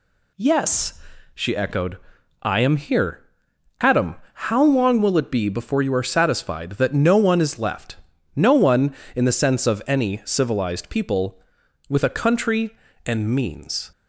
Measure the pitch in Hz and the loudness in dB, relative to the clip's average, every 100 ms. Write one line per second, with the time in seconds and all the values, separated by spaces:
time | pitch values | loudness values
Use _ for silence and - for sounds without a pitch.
0 | _ _ _ - 240 311 - - - - | _ _ _ -2 0 2 0 -4 -6 -10
1 | - - - - - 101 98 101 90 92 | -20 -20 -20 -8 -4 -2 -2 -2 -4 -6
2 | - _ _ _ 107 98 127 147 - 247 | -20 _ _ _ -2 0 2 0 0 -2
3 | 90 - _ _ _ _ _ _ 254 180 | -2 -6 _ _ _ _ _ _ 2 2
4 | 90 80 - - - 226 302 262 254 240 | 0 -8 -20 -14 -4 2 4 4 2 2
5 | 208 175 - 123 104 104 - 139 135 127 | 2 0 0 -2 -2 -4 -2 -2 0 -2
6 | 120 160 165 123 - 80 85 - 131 143 | 0 0 0 0 -6 -10 -10 -2 0 4
7 | 151 208 196 175 151 - 110 - - - | 4 4 4 2 0 -2 -4 -6 -14 -20
8 | - _ _ 135 208 285 156 123 143 - | -20 _ _ 0 4 4 4 4 0 -4
9 | - - 123 120 139 127 123 104 - 139 | -10 -2 0 2 0 0 0 -2 -2 -2
10 | 104 101 - - 123 104 90 90 - - | -2 -4 -6 -4 -2 -2 -4 -6 -6 -6
11 | - 98 95 - _ _ _ _ _ 139 | -2 -2 -4 -8 _ _ _ _ _ -2
12 | 131 - 226 233 - 220 220 _ _ _ | -2 -2 -2 0 0 -2 -4 _ _ _
13 | - 113 107 131 107 73 - - - _ | -6 -4 -2 -2 -4 -8 -10 -10 -10 _